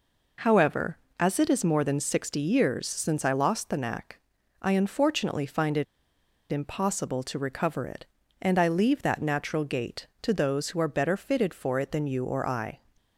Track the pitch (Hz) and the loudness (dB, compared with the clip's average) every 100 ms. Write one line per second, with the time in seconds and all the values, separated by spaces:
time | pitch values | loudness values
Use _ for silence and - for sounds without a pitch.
0 | _ _ _ - 240 214 147 - - - | _ _ _ -4 4 6 6 2 -4 -8
1 | _ - 180 - 311 277 175 151 147 143 | _ -2 0 2 2 2 4 2 2 0
2 | - 160 - 151 147 269 165 117 - - | 0 -2 -2 -4 0 2 2 0 -6 -4
3 | - 151 139 135 143 220 - 156 123 113 | -2 0 0 2 2 0 -4 -4 -4 -6
4 | - - _ _ _ _ 190 190 196 - | -10 -20 _ _ _ _ 0 2 0 2
5 | 294 302 - - 135 - 156 151 143 _ | 2 2 -4 -4 -4 0 0 0 -2 _
6 | _ _ _ _ _ 143 143 - 196 - | _ _ _ _ _ -6 -4 -2 -2 -2
7 | 135 131 127 143 135 - 165 156 - - | -4 -4 -6 -6 -6 -4 -4 -4 -8 -10
8 | - _ _ _ 190 180 170 170 226 285 | -16 _ _ _ 0 4 4 4 2 2
9 | 156 131 151 147 - 156 147 135 120 - | 0 -2 -2 -2 -2 -4 -2 -4 -6 -10
10 | - _ - 180 143 139 - 170 160 147 | -18 _ -4 0 0 0 -4 -2 -2 0
11 | 143 196 - 277 196 - 135 131 139 156 | 0 -2 -2 0 0 -2 -2 -2 -2 -2
12 | 147 131 127 135 - 123 107 - _ _ | -2 -2 -2 -2 -2 -4 -6 -12 _ _
13 | _ | _